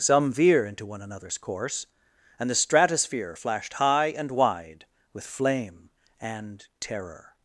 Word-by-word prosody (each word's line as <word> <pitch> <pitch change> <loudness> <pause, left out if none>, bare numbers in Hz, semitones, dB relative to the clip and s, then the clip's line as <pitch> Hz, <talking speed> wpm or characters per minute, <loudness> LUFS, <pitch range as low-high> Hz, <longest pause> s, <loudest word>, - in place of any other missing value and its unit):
Some 140 -1 +4
veer 170 0 +5
into 105 +1 -11
one 105 -1 -12
another's 100 -1 -9
course - - -6 0.5
and 120 - -4
the 125 - -2
stratosphere 160 +4 +3
flashed - - -6
high 145 +3 +2
and 150 -2 -6
wide 85 -12 -1 0.3
with - - -13
flame 115 - -3 0.3
and 105 -2 -11 0.2
terror. - - -9
125 Hz, 135 wpm, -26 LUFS, 100-140 Hz, 0.5 s, veer